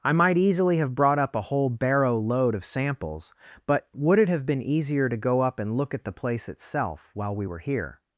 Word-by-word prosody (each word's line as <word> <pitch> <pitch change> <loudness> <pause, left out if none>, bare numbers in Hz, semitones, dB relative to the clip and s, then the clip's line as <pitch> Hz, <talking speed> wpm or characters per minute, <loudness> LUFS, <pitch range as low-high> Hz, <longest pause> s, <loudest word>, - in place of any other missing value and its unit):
"I 145 - +3
might 175 +2 +5
easily 185 -2 +4
have 145 -6 -1
brought 145 +1 +4
up 135 -4 -1
a 110 - 0
whole 140 +5 0
barrow 130 0 +2
load 120 +1 +1
of 95 -4 -7
samples, 110 - -5 0.3
but 145 0 +1
would 165 +9 +4
it 220 - +5
have 165 -6 -1
been 140 -3 -1
easier 140 0 0
to 120 - -3
go 125 +3 +1
up 130 -2 -1
and 110 +3 -3
look 140 -1 -2
at - - -7
the 100 - -6
place 115 +5 -5
itself - - -5
while 100 0 -5
we 100 -1 -4
were 85 -3 -8
here?" 110 - -5
130 Hz, 230 wpm, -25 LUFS, 110-145 Hz, 0.3 s, might